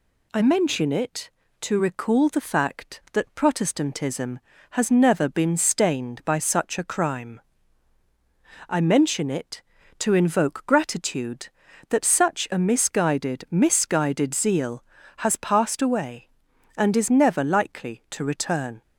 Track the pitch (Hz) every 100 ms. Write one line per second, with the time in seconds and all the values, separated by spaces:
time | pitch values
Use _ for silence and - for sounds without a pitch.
0 | _ _ _ 220 226 359 339 - 151 151
1 | 247 - - _ _ _ - 202 190 -
2 | - 233 302 302 - 165 143 - - -
3 | _ 214 - - 302 - 196 - 143 -
4 | 139 127 123 123 _ _ _ - 240 247
5 | 262 202 147 - 165 170 - - 202 135
6 | 123 120 - 156 - 180 - - 175 -
7 | 160 127 117 117 _ _ _ _ _ _
8 | _ _ _ _ _ - - 175 165 233
9 | 311 - 143 139 - - _ _ _ _
10 | 220 190 175 175 143 - - 285 311 175
11 | - 139 120 120 - _ _ - _ 226
12 | - - 349 - - 190 185 240 - 208
13 | 165 143 135 127 - 170 311 - - 165
14 | 147 143 139 - 214 180 123 120 _ -
15 | - - 220 - - 208 226 - 262 240
16 | 131 120 _ _ _ _ _ - 208 220
17 | 208 254 285 180 139 196 - - 123 113
18 | _ - 143 147 - 165 127 113 _